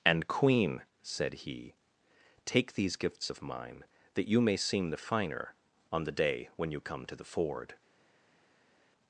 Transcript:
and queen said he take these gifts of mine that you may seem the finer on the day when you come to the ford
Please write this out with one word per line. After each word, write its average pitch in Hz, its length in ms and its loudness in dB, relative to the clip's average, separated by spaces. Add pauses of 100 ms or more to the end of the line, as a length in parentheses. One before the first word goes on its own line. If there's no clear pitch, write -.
and 82 240 4
queen 117 540 4 (220)
said - 420 -4
he 62 300 -12 (680)
take - 300 2
these 95 220 0
gifts - 380 -4
of - 120 -8
mine 62 440 -10 (280)
that 104 160 0
you 117 140 6
may 101 140 4
seem 92 340 0
the 76 60 -2
finer - 580 -4 (360)
on 82 140 0
the 76 80 -4
day 69 440 0
when 82 120 -2
you 73 120 -4
come 65 240 -8
to 65 100 -12
the - 80 -14
ford 71 520 -4 (1300)